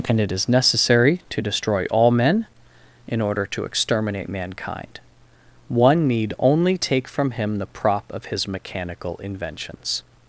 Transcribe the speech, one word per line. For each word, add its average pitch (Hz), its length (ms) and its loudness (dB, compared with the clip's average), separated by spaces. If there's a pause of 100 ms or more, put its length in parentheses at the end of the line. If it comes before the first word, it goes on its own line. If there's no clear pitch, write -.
And 113 140 2
it 101 120 0
is 95 180 -2
necessary 123 680 4 (100)
to - 120 -4
destroy 101 500 -2
all 117 200 6
men 143 340 2 (600)
in 113 140 -2
order 104 260 -2
to - 160 -6
exterminate 107 680 -2
mankind; 92 720 -8 (680)
one 135 400 6
need 113 320 0
only 165 380 4
take 131 320 -2
from 139 240 -2
him 107 260 -2
the 95 80 -4
prop 104 440 0
of - 160 -10
his - 220 -4
mechanical 90 760 -8
inventions. 90 800 -8 (260)